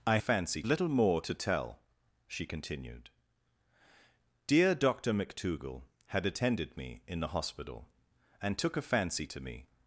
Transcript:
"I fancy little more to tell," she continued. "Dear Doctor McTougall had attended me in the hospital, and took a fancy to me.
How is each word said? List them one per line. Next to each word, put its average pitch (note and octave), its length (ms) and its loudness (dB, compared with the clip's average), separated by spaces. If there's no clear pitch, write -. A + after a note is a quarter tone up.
"I A2 140 6
fancy F#2 480 0
little D#3 240 2
more G#2 320 6
to - 100 -4
tell," C2+ 480 -2
she - 180 -8
continued. C2+ 640 -8
"Dear F3 280 6
Doctor B2+ 400 2
McTougall C#2+ 720 -4
had F#2+ 180 0
attended G2 500 0
me B1+ 320 -10
in E2+ 120 -4
the D#2+ 140 -2
hospital, C#2 540 -6
and G2+ 160 -2
took E3 180 -2
a D3 60 -2
fancy F2+ 440 -2
to - 140 -12
me. B1+ 280 -12